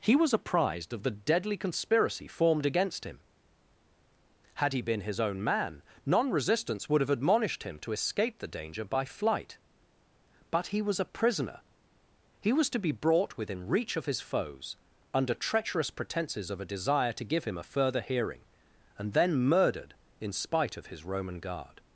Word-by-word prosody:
He 225 - +6
was 310 -3 +5
apprised 155 - +1
of 110 -4 -7
the 130 - +1
deadly 170 - +1
conspiracy 200 +4 +1
formed 160 -3 +3
against 180 +6 +1
him. - - -10 1.4
Had 145 -1 +1
he 130 - 0
been 115 -3 -1
his 105 +1 -4
own 100 -3 -1
man, 80 -8 0 0.2
non 260 +1 +4
resistance 140 - 0
would 150 0 +5
have 140 +1 +3
admonished 200 - +2
him 95 -7 -8
to 110 - -7
escape 215 - 0
the - - -6
danger 80 +8 -7
by 135 +7 -1
flight. 215 +10 -2 0.9
But 165 +2 0
he 210 +1 -1
was 205 -2 0
a 190 - +1
prisoner. 235 +3 0 0.8
He 210 - +2
was 300 +2 +4
to 240 - 0
be 175 -7 +1
brought 160 +5 +2
within 100 -5 -6
reach 210 - +1
of 165 - -4
his 140 -4 0
foes, 70 -2 -5 0.4
under 130 -2 +2
treacherous 195 -10 0
pretences 150 - -4
of 100 -2 -5
a 100 - -6
desire 115 +7 +1
to - - -7
give 165 +2 -1
him 105 -6 -3
a 85 - -7
further 130 -2 +1
hearing, 125 +1 -2 0.6
and 105 0 -5
then 175 -3 +5
murdered 140 +9 +3 0.3
in - - -5
spite - - 0
of - - -12
his 75 - -12
Roman 95 -1 -5
guard. 90 0 -9
140 Hz, 175 wpm, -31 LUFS, -, 1.4 s, He